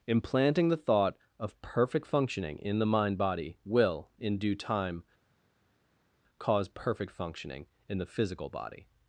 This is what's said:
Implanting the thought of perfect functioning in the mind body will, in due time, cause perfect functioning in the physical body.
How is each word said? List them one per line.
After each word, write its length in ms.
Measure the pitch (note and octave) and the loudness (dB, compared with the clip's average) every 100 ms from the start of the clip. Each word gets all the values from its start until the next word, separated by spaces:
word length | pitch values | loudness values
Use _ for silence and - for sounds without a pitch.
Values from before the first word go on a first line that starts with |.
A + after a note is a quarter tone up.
| - | 2
Implanting 600 | A2+ - C3 C#3 D3+ E3+ | 0 2 2 4 4 2
the 120 | D#3+ | 2
thought 340 | - G#2+ F#2+ - _ _ | 2 4 4 -2 _ _
of 200 | A2 _ | -10 _
perfect 460 | - - B2+ D#3 - | -4 0 2 0 0
functioning 500 | D3 C3 - E2 D2 | 0 0 -2 -6 -6
in 220 | G2+ G#2 | -2 0
the 60 | |
mind 320 | G#2+ G#2+ G#2 F#2+ | 2 2 2 2
body 400 | G2 F2 D#2 - | 0 0 -6 -12
will, 460 | G2 A#2+ G#2 D#2 - _ | 0 4 4 0 -10 _
in 180 | A2 G2+ | -4 0
due 180 | G#2 | 0
time, 480 | G2+ - G#2+ F#2 F2 - _ _ _ _ _ _ _ _ _ _ _ _ _ | -2 -2 -2 -2 -6 -12 _ _ _ _ _ _ _ _ _ _ _ _ _
cause 300 | - G#2 F#2+ | 2 2 2
perfect 440 | - - A2 G2 | -4 -4 -4 -6
functioning 540 | - F2 - C#2+ C2+ C#2+ _ - | -6 -8 -8 -10 -12 -14 _ -8
in 100 | G2 | -6
the 80 | F2 | -4
physical 440 | - G2+ F#2 C#2+ | -2 -2 -2 -8
body. 360 | - A1 - - _ | -8 -10 -14 -20 _